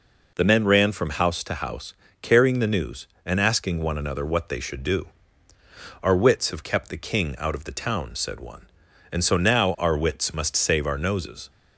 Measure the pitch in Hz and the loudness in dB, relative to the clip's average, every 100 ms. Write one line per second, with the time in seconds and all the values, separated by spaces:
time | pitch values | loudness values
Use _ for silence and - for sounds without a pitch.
0 | _ _ _ - 90 110 104 101 104 101 | _ _ _ 0 4 4 6 6 6 0
1 | 92 - 90 85 - - 62 58 - - | -4 2 0 0 -8 -6 -6 -8 -14 -20
2 | _ _ - 120 131 127 107 101 64 62 | _ _ 4 6 6 2 2 0 -2 -8
3 | - _ - 92 101 117 98 82 80 76 | -16 _ -2 0 2 0 -2 -2 -2 -2
4 | 73 69 73 85 - 64 - 64 69 92 | -4 -4 -2 -2 -2 -8 -6 -6 -2 -2
5 | - _ _ _ _ _ _ - - - | -4 _ _ _ _ _ _ -20 -20 -4
6 | 90 92 123 - - - - 104 - 80 | 2 6 6 4 -2 -8 -6 -6 -4 -12
7 | - 110 80 65 78 76 - - 120 107 | -4 -4 -4 -4 -6 -6 -8 -8 -4 -4
8 | 62 58 - - 58 53 - _ _ _ | -6 -8 -8 -8 -14 -16 -20 _ _ _
9 | - 85 87 90 98 120 95 92 85 76 | -8 -2 0 2 4 4 2 2 0 2
10 | 80 76 - 78 76 - - 80 73 71 | 0 -2 -6 -4 -4 -2 0 0 0 -2
11 | 90 101 65 57 - _ _ | -2 -2 -6 -14 -20 _ _